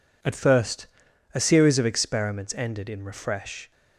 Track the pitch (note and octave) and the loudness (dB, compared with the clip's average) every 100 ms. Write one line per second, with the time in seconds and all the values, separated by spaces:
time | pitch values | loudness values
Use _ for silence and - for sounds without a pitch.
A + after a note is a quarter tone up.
0 | _ _ C3+ - C#3+ B2+ G#2+ - - _ | _ _ -6 0 4 4 2 -10 -14 _
1 | _ _ _ C3+ - D#3+ D#3 C3+ A#2 G#2+ | _ _ _ -4 4 6 6 4 0 -2
2 | - A#2 G#2 G2+ G2 - A#2 G#2+ G2 G2+ | -4 -2 -4 -6 -10 -8 -6 -6 -10 -10
3 | G2 - - G2+ - - - _ _ | -12 -8 -6 -6 -8 -16 -18 _ _